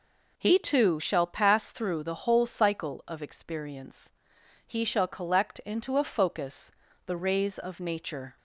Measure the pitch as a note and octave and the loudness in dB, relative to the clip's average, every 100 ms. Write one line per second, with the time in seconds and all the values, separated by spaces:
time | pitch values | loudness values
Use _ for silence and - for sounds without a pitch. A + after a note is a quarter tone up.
0 | _ _ _ _ G#3 F#4 - C#4 G#3 D#3 | _ _ _ _ 2 4 4 4 4 2
1 | - F#3 F3 - G3+ G#3+ - - G#3+ D#3+ | 0 0 0 2 4 4 0 -6 -4 -2
2 | D#3 E3 - A#3 A#3+ - G#3 G3+ D3+ - | -4 -4 2 4 2 2 2 2 -6 -8
3 | - D#3 D3 - - D#3+ D3 C3+ C3+ - | -10 -8 -8 -12 -8 -8 -6 -10 -14 -18
4 | - _ _ _ _ _ _ A3+ A3+ A3 | -20 _ _ _ _ _ _ -2 0 2
5 | F#3 - F3 F#3 G#3 - - A3 A#3+ C4+ | 0 -2 2 2 2 -8 -6 -6 0 0
6 | C#4+ - F#3 - C#3 - - _ _ _ | 0 0 0 0 -8 -10 -16 _ _ _
7 | - F3 F#3 G3 G3+ - F3+ F3 F3 E3 | -8 -4 0 0 0 -4 -10 -6 -6 -6
8 | - C#3+ C3 _ | -6 -8 -10 _